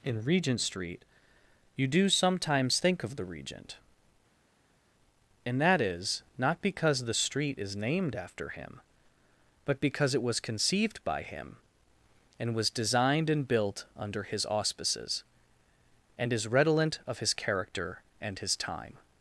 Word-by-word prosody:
In 115 -5 -4
Regent 145 - +2
Street 90 -3 -3 0.7
you 135 - +1
do 180 +9 +4
sometimes 170 -9 +4
think 180 0 +2
of 135 - -7
the 90 - -7
Regent; 75 -7 -12 1.7
and 125 +2 -1
that 180 +3 +6
is 90 +3 -1 0.2
not 160 +7 +1
because 155 -9 +1
the 115 -2 -3
street 135 +6 +1
is 100 0 -6
named 145 - -1
after - - -9
him, - - -13 0.9
but 140 - -1
because 145 -1 +2
it - - +2
was 120 -2 0
conceived 185 - +1
by - - -3
him, - - -12 0.8
and 115 0 -3
was 110 -1 +3
designed 130 +6 +3
and 150 -3 +1
built 110 -5 0 0.2
under 105 -1 -6
his 105 0 -2
auspices, 105 -1 -1 0.9
and 120 0 -2
is 115 -2 0
redolent 155 +5 +4
of - - -7
his - - +3
character - - -3 0.2
and - - -6
his - - +1
time. - - -7
130 Hz, 140 wpm, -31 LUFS, 110-155 Hz, 1.7 s, that